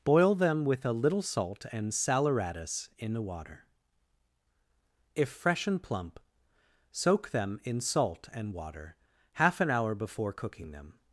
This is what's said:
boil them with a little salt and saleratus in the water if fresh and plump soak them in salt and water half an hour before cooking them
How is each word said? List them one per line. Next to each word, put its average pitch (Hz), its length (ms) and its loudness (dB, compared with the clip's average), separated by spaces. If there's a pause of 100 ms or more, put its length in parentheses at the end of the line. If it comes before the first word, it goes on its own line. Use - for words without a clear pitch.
boil 175 300 6
them 160 320 2
with 131 200 2
a 123 60 2
little 143 300 2
salt 98 500 -4
and 107 220 -4
saleratus 123 1040 0
in 110 160 -4
the 113 80 -2
water 87 440 -8 (1500)
if 147 140 2
fresh - 380 -2
and 196 140 0
plump 90 380 -6 (720)
soak 202 380 2
them 101 340 -2
in 120 180 -4
salt 117 520 0
and 107 200 -6
water 78 420 -10 (380)
half 175 280 2
an 170 80 2
hour 117 260 2
before 104 380 -4
cooking 85 400 -10
them 73 280 -16 (140)